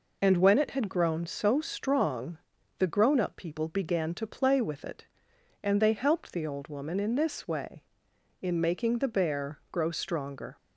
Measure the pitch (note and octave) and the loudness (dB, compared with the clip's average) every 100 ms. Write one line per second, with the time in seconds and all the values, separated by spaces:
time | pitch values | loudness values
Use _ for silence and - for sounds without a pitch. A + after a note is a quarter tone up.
0 | _ _ G3 F3+ F#3+ A3 - C4+ G#3 F3+ | _ _ 2 6 6 4 2 -2 -2 0
1 | E3+ D#3+ E3+ - G#3 C#4 - - - C#4 | 2 0 -4 -2 0 0 -2 -6 -2 2
2 | F#3+ B2 C3+ E3 _ _ _ _ F#3 G3+ | 2 -2 -6 -10 _ _ _ _ 0 4
3 | A#3 D4 F#3 - E3 D3 D#3+ G3 E3 E3+ | 4 4 0 -4 -10 -4 -2 -2 0 -2
4 | D#3+ E3+ A3 - C4+ C#4 F#3+ D3 - - | -2 -4 -8 -2 2 2 0 -4 -10 -14
5 | - _ _ _ _ _ G3+ G3+ G#3+ A3 | -20 _ _ _ _ _ 0 2 2 2
6 | C#4 E4 - F3 D#3 C#3+ C#3+ C#3+ C#3+ F#3 | 0 0 -2 -6 -4 -6 -8 -8 -4 -2
7 | G#3 B3 D#4 - - D#3 - - _ _ | 0 0 -2 -4 -4 -4 -4 -12 _ _
8 | _ _ _ _ F3+ E3+ E3 F3+ A3+ A#3 | _ _ _ _ -2 2 2 2 0 2
9 | C4 G#3 E3+ C#3+ C#3+ D#3 _ - E3 E3 | 0 2 2 0 -4 -8 _ -2 0 -2
10 | - E3 C#3 C#3 B2 - _ | -4 -4 -4 -8 -10 -12 _